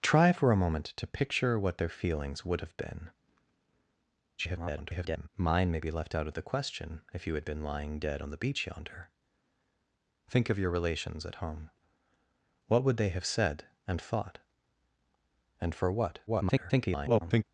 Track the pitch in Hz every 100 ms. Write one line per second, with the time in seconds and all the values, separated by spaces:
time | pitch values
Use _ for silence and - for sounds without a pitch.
0 | - 156 175 175 131 101 90 80 - -
1 | - - 139 - 127 113 98 - 85 -
2 | 90 78 69 71 87 87 80 - - -
3 | 82 _ _ _ _ _ _ _ _ _
4 | _ _ _ - 82 85 85 76 73 85
5 | 82 78 76 - 85 85 90 82 80 80
6 | 82 80 76 80 - 135 135 - 76 80
7 | - - 80 76 73 76 76 73 73 76
8 | 76 73 73 73 135 139 - - - -
9 | - _ _ _ _ _ _ _ _ _
10 | _ _ _ 127 113 101 92 87 85 80
11 | 82 80 85 - 82 78 80 _ _ _
12 | _ _ _ _ _ _ _ 113 135 113
13 | 101 87 - - 95 73 - _ - 90
14 | - 113 98 - _ _ _ _ _ _
15 | _ _ _ _ _ _ 85 - 92 104
16 | 104 - - 110 92 139 - 135 104 73
17 | 71 113 87 117 -